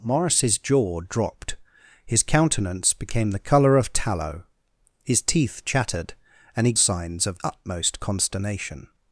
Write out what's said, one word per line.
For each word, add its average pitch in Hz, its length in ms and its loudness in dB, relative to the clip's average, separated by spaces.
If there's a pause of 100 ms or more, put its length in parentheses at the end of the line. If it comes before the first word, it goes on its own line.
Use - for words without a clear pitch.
Morris's 135 540 0
jaw 98 440 0
dropped - 540 -4 (500)
his - 180 2
countenance 107 720 2
became 110 380 -2
the 98 80 -4
colour 139 380 4
of 127 160 0
tallow 82 500 -2 (600)
his 120 180 0
teeth - 440 0
chattered, 107 480 -2 (420)
and 117 120 2
he 120 80 2
signs 85 500 -2
of 95 160 -6
utmost - 560 -6
consternation. 98 880 -6 (240)